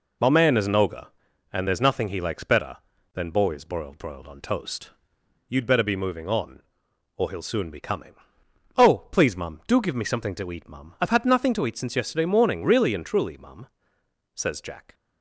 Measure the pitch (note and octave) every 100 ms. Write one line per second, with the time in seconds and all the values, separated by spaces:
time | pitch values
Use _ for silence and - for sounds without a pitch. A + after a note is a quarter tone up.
0 | _ _ B2 D#3 E3 A#2 G2+ G#2 G2 -
1 | - _ _ _ _ F#2+ F#2+ F2+ C3+ -
2 | G#2+ F#2+ E2+ D#2+ - A#2 C#2 - _ _
3 | _ - F2 F#2+ G2 D2 D2 F2 D2 D2+
4 | D#2+ C#2 D2 C#2+ - F#2+ - - - _
5 | _ _ _ _ _ B2+ A#2 B2 G#2 F#2+
6 | F#2+ E2 E2 A2 D#2 C2 _ _ _ _
7 | _ - F2+ F2+ - A2 E2+ D2 - F#2+
8 | C2+ _ _ _ _ _ _ - A#3 A#2+
9 | - - C#3 F2+ E2+ D#2 - B3 G3 B2
10 | G#2+ A#2 G#2+ F2+ F2+ E2+ - - D#2+ _
11 | F3+ A3+ B3 B3+ C4+ G#3+ C3 - B2 C3
12 | A2+ D#3 E3 G#3 A3+ F2+ G#2+ B3 F#3 G2
13 | - G3+ G2+ C#2+ - D#2 C3+ _ _ _
14 | _ _ _ - - D#2 - - _ _
15 | _ _